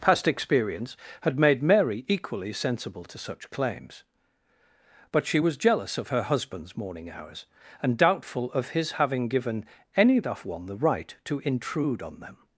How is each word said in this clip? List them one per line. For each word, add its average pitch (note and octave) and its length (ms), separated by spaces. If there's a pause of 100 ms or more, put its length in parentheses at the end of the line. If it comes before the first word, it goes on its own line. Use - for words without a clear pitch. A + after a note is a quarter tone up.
Past - 260
experience A#2 680 (240)
had B2+ 180
made C#3+ 240
Mary D3+ 440
equally G#2+ 440
sensible G2+ 540
to - 120
such - 320
claims; - 540 (1080)
but - 140
she - 140
was D#3 200
jealous F#3 400
of A2+ 120
her A#2+ 140
husband's F#2+ 520
morning E2+ 360
hours, D#2+ 340 (380)
and B2 140
doubtful D#3+ 560
of C3 160
his D#3+ 240
having C3 340
given A#2 380 (300)
any A#3+ 240
that - 260
one F2 200
the G2 120
right A#2+ 380 (100)
to C#3+ 160
intrude C3+ 600
on D#2 180
them. - 200 (180)